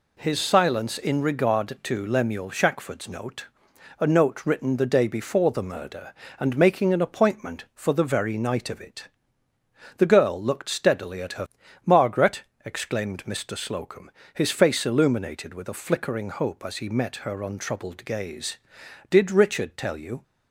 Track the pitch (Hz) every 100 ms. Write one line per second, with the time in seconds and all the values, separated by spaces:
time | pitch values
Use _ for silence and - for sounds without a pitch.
0 | _ _ 160 147 - 196 175 113 113 -
1 | - 143 147 143 123 110 104 - - 113
2 | 101 127 117 104 95 - 165 - - -
3 | - 87 123 - - _ _ _ - -
4 | 156 165 139 - 147 151 131 127 131 131
5 | 120 110 - 196 170 120 92 85 73 85
6 | - - - - 135 127 180 190 190 180
7 | 170 - 220 - - - - _ - 147
8 | 151 123 107 110 120 123 - 110 - -
9 | - _ _ _ _ _ _ _ - -
10 | 175 202 113 87 110 139 - - 185 131
11 | 98 92 92 - 92 _ - - - 175
12 | 123 131 180 - _ _ 113 - - 117
13 | 104 92 - 101 - 95 - 92 82 -
14 | - _ - - 151 - 170 - 127 123
15 | 156 117 90 76 - 92 92 - - 175
16 | - 113 104 - 131 101 95 - 104 117
17 | 120 - 110 98 101 98 - 107 95 90
18 | - 110 92 76 - - _ - - -
19 | _ 190 190 196 202 - 90 - 104 80
20 | 80 123 _ _ _